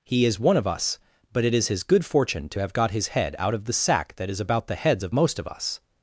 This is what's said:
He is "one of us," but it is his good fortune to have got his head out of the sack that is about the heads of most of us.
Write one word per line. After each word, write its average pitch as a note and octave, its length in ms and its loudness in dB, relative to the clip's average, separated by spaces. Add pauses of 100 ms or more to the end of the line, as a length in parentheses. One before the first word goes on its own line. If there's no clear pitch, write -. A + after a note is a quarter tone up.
He B2 220 2
is A2 140 0
"one E3 180 4
of A2 80 0
us," - 320 -2 (340)
but A#2+ 140 0
it A#2 80 2
is A#2 140 2
his F#2+ 160 -2
good F#3 200 4
fortune F#2+ 460 0
to - 100 -6
have G2 140 -2
got A2+ 200 0
his G#2 160 -2
head D#2+ 300 -2
out G2+ 160 0
of G#2 120 -6
the A#2+ 80 -4
sack - 420 0
that F#2+ 140 -6
is G2 100 -6
about A2+ 280 -2
the - 120 -4
heads A2 240 0
of F#2+ 140 -4
most D3 260 2
of - 80 -8
us. - 340 -8 (220)